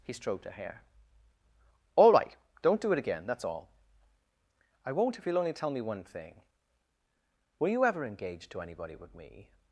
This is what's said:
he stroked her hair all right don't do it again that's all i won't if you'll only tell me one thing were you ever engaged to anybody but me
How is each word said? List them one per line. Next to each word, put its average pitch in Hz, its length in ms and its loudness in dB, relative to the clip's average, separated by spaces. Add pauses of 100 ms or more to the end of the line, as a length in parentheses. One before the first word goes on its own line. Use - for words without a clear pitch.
he 127 100 -12
stroked 101 320 -6
her 95 60 -10
hair 95 320 -14 (1120)
all 214 180 10
right - 240 4 (260)
don't 202 200 2
do 208 120 0
it 151 60 2
again 87 280 -4
that's 120 180 -6
all 82 260 -8 (1160)
i 131 60 -6
won't 226 260 0
if - 80 -14
you'll 175 120 0
only 170 160 -2
tell 156 160 -4
me 131 120 -6
one 104 220 -6
thing 85 380 -16 (1200)
were 160 80 0
you 240 160 0
ever 180 200 0
engaged 95 480 -10
to - 100 -10
anybody 85 340 -12
but 85 180 -20
me 85 360 -20 (220)